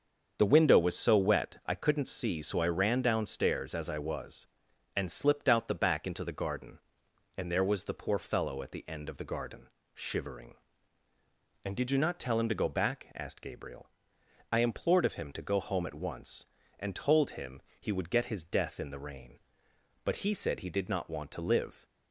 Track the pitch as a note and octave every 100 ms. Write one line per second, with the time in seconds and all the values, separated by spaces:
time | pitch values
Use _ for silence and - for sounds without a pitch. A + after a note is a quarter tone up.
0 | _ _ _ - G2+ D3 D#3 G2+ F2 -
1 | - G#2+ G2 F#2 G#1+ - - - - D3
2 | C3+ - A#2 D#2+ D#2 F#2+ E2+ E2+ G2+ B2+
3 | B2 A2 G#2+ - F#2+ C#2+ C2+ E2+ D#2+ D2+
4 | D2 D2 B1 - - _ _ _ _ -
5 | F#2 - C#3+ C#3+ - A#2 - F#2+ G2 D#2
6 | F#2 F2 E2 D#2 E2 D2 B1 G#1+ _ _
7 | _ _ _ - F2 F2 F#2+ G#2 - -
8 | - G2+ - G2+ D#2 C2+ C2 - - D#2
9 | D2+ D2+ D#2 D#2 C2 A#1+ - _ _ -
10 | - F2+ C#2+ A#1+ A#1 - _ _ _ _
11 | _ _ _ _ _ _ G2 G2 B2 C3+
12 | D#3+ F3 C3 A#2 A2+ G2 E2+ D#2 A2 C3+
13 | - - C#3+ - C3+ B2+ B2+ B2 - _
14 | _ _ _ _ _ A#2 A#2+ - - F3+
15 | A#2+ - D2 D2+ D2+ G2+ - F#2+ E2+ D2+
16 | F2 C2 - - - _ _ - G2+ F#2+
17 | - D#3 C#3+ - C2 B1+ _ _ - F#2
18 | E2+ A#2 - G2+ - G2+ E2 - D2 C#2
19 | C#2+ C2+ B1+ - _ _ _ _ _ _
20 | - - G3+ G#3 F2+ C#2+ F2+ G2 F#2+ F#2
21 | - D#2 D2+ - E2+ A2+ G#1+ - _ _
22 | _